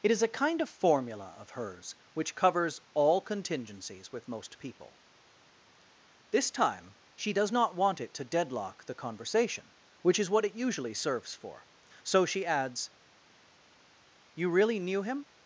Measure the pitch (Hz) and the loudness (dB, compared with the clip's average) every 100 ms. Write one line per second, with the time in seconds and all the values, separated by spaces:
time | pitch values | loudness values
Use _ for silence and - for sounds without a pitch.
0 | 214 220 226 - 294 330 302 - 180 143 | 4 4 2 2 0 2 -4 2 4 4
1 | 120 107 95 87 104 127 107 90 90 - | 2 -10 -12 -14 -14 -8 -8 -8 -14 -16
2 | - 156 156 - 185 175 170 - - 156 | -8 -4 -4 4 4 4 -2 -4 -6 2
3 | 147 185 - 208 180 151 110 101 - 95 | 4 4 0 -6 -4 -6 -6 -12 -14 -14
4 | 98 123 - 113 - - 135 - 62 - | -12 -12 -10 -10 -10 -14 -14 -14 -20 -20
5 | _ _ _ _ _ _ _ _ _ _ | _ _ _ _ _ _ _ _ _ _
6 | _ _ _ 233 269 - 165 95 90 - | _ _ _ 0 0 0 0 0 -14 -20
7 | _ - 208 196 208 240 220 175 196 185 | _ -6 -2 0 2 2 2 2 0 0
8 | 120 - 127 165 160 123 95 - - 123 | -8 -8 -2 0 0 -4 -6 -10 -14 -10
9 | 123 110 117 220 233 - - _ _ _ | -10 -8 -2 0 0 -4 -14 _ _ _
10 | 175 180 180 214 208 202 254 185 120 107 | 2 2 2 2 0 -2 -2 -2 -6 -4
11 | 156 123 - - 101 - - _ _ - | -2 -2 -6 -14 -14 -16 -20 _ _ -14
12 | - 190 180 196 175 147 131 123 - - | 2 4 4 0 0 0 0 -6 -12 -14
13 | _ _ _ - _ _ _ _ _ _ | _ _ _ -20 _ _ _ _ _ _
14 | _ _ _ - 175 175 214 220 180 190 | _ _ _ -4 2 4 4 2 -2 -2
15 | 196 277 285 _ | -2 -6 -8 _